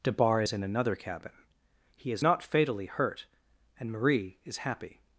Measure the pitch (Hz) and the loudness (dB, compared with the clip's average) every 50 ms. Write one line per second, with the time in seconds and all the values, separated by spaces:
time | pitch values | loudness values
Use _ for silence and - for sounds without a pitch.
0 | - 135 107 - 123 113 113 113 107 104 117 101 98 98 104 120 127 120 95 - | -2 -2 4 4 4 6 6 2 2 0 -2 -4 -4 -2 -2 0 0 0 -2 -2
1 | - 95 87 80 - - _ - _ _ _ _ _ _ _ _ _ _ _ _ | -6 -10 -10 -10 -12 -16 _ -18 _ _ _ _ _ _ _ _ _ _ _ _
2 | - 131 113 95 143 160 175 - - - - 156 151 139 113 101 95 - - - | -6 -6 -4 2 2 2 2 2 -2 0 2 2 2 2 0 -6 -6 -8 -2 -2
3 | 139 107 - - - _ _ _ _ _ _ _ _ _ _ - 123 117 110 107 | -2 -2 -2 -8 -18 _ _ _ _ _ _ _ _ _ _ -10 -8 -8 -4 2
4 | 120 143 147 113 95 92 - _ _ - 104 - - 135 117 - - - - _ | 2 4 4 4 0 -4 -12 _ _ -14 -12 -6 -6 -6 -6 -6 -10 -16 -16 _
5 | _ _ _ | _ _ _